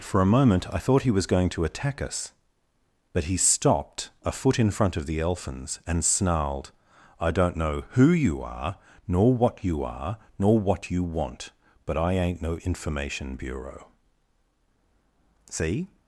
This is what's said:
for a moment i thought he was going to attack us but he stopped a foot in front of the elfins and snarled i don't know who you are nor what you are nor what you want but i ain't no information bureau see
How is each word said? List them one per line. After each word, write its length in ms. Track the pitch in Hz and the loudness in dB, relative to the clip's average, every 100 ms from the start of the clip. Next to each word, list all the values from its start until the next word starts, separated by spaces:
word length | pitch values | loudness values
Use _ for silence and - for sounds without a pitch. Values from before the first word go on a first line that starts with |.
for 180 | - 101 | 0 2
a 160 | 95 | 6
moment 300 | 120 135 92 - | 6 6 4 0
i 60 | 87 | -4
thought 240 | - 131 | 2 2
he 80 | 127 | 4
was 160 | 95 87 | 0 2
going 220 | 92 90 | 2 2
to 140 | - | 0
attack 380 | 80 - 143 135 | -4 -2 -6 -6
us 320 | 71 - - _ _ _ _ _ _ _ _ | -8 -8 -10 _ _ _ _ _ _ _ _
but 120 | 90 | -4
he 120 | 78 90 | -2 0
stopped 720 | - - 147 87 - - - _ | 2 4 2 2 -2 -12 -14 _
a 80 | - | -8
foot 280 | - 135 127 | 0 0 2
in 120 | 107 | 0
front 260 | - 101 85 | 2 0 0
of 80 | |
the 140 | 73 78 | -4 -2
elfins 600 | 82 90 - 65 67 - | -2 -2 -6 -12 -10 -10
and 180 | - 82 | -4 0
snarled 680 | - - 92 82 71 69 - _ _ _ - _ | 0 2 2 0 -2 -6 -12 _ _ _ -20 _
i 100 | 85 | -2
don't 300 | 85 90 82 | 2 0 2
know 260 | 80 73 - | -2 -2 -2
who 220 | 123 143 | 4 6
you 300 | 175 127 67 | 6 0 -2
are 360 | 62 60 73 92 _ - - | -8 -6 -6 -8 _ -16 -2
nor 240 | 90 117 | 2 4
what 320 | 127 117 - | 4 0 0
you 180 | 92 76 | -4 -2
are 340 | 62 62 73 107 _ - | -4 -6 -8 -8 _ 0
nor 180 | 98 113 | 2 4
what 320 | 98 87 - | 2 -2 -2
you 140 | 90 | -4
want 460 | 87 80 69 - - _ _ _ | -2 -4 -4 -8 -16 _ _ _
but 120 | - 76 | -4 -2
i 160 | 85 | 0
ain't 280 | 92 90 87 | 0 0 -2
no 180 | 82 82 | -4 -4
information 760 | - 87 - 73 71 - 67 | -4 -4 -4 -4 -6 -8 -10
bureau 560 | 64 65 65 65 - - _ _ _ _ _ _ _ _ _ _ _ _ _ _ _ - | -8 -8 -10 -12 -16 -20 _ _ _ _ _ _ _ _ _ _ _ _ _ _ _ -14
see 380 | - 80 113 190 _ | -4 -2 -2 -6 _